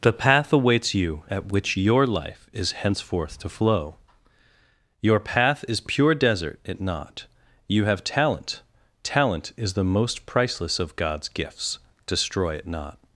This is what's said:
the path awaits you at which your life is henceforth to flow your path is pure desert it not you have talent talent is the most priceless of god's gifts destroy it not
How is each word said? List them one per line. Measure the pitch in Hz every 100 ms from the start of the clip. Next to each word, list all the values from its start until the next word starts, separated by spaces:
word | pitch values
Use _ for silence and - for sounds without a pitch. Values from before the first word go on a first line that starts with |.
the | 120
path | 107 131 139 147
awaits | 147 123 117 -
you | 101 85 78 -
at | 98 95
which | 101 - -
your | 98 123 135
life | 95 - - _
is | 107 87
henceforth | - 101 98 - 90 80 -
to | -
flow | - 110 104 76 - _ _ _ _ _ _ _ _ _ _
your | 107 107
path | - 120 123 143 -
is | 107
pure | - - 147
desert | 151 127 98 80 -
it | - 92
not | 95 80 - - - _ _ _ -
you | 104
have | 104 98
talent | - - 147 92 - - _ _ _ _
talent | - 143 135 85 - -
is | 107
the | 92
most | 92 98 117 -
priceless | - 127 123 - 85 -
of | 85
god's | - 80 76 -
gifts | - 73 - - - _ _ -
destroy | 90 - 98 87
it | 76 87
not | 82 73 - _